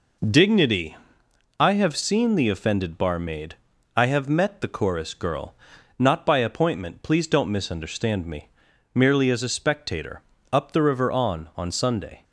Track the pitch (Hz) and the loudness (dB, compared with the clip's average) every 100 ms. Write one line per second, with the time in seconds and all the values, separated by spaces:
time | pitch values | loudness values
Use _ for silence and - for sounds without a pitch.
0 | _ _ 110 107 202 220 139 98 78 - | _ _ 2 4 6 4 4 2 -2 -12
1 | - _ _ _ _ - 160 202 190 139 | -20 _ _ _ _ 0 2 4 0 0
2 | - 208 240 202 113 95 110 101 90 82 | -2 0 2 2 2 0 0 0 -2 -2
3 | 92 87 85 78 78 - _ _ _ - | -2 -2 -4 -8 -10 -16 _ _ _ 0
4 | 123 143 135 156 202 - 104 - 101 85 | 0 0 0 0 0 -4 -8 -2 -2 -2
5 | 78 - 87 73 - _ - - _ - | -8 -6 -6 -6 -10 _ -20 -20 _ 0
6 | 131 165 - 143 113 - 165 95 87 - | 0 2 2 2 0 0 -2 -2 -8 -12
7 | - 160 160 151 98 104 - 85 78 - | -2 -2 2 0 2 -2 -4 -8 -8 -4
8 | 113 101 82 73 - _ _ _ _ 123 | -2 -2 -4 -10 -14 _ _ _ _ 2
9 | 131 139 131 120 123 - 151 147 - 82 | 4 4 2 0 -4 -2 -2 -4 -6 -8
10 | 71 - _ _ _ 135 - 165 151 127 | -8 -14 _ _ _ -2 0 0 2 2
11 | 127 127 117 80 78 - 90 - 127 117 | -2 0 -2 -4 -8 -8 -6 -2 -2 -2
12 | - - _ | -6 -18 _